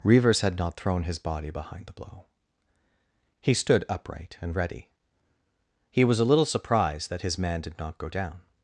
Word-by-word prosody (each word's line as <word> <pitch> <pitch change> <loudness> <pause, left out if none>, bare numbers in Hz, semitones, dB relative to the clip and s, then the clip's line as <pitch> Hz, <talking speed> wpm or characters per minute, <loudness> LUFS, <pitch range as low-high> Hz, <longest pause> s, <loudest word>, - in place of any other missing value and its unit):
Reivers 115 +1 +7
had 95 -3 0
not 85 -2 -4
thrown 90 -3 -1
his 85 0 -5
body 75 -3 -6
behind - - -11
the - - -17
blow. - - -17 1.1
He - - +3
stood - - +3
upright 80 +4 -9
and 85 -1 -6
ready. 90 -2 -4 1.0
He 125 - +5
was 120 -2 +3
a 115 - +4
little 150 +5 +6
surprised 105 - 0
that 90 0 -7
his 90 -2 -3
man 85 -2 -2
did 80 +1 -12
not 80 +1 -9
go 80 - -8
down. 90 0 -6
90 Hz, 180 wpm, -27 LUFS, 85-105 Hz, 1.1 s, Reivers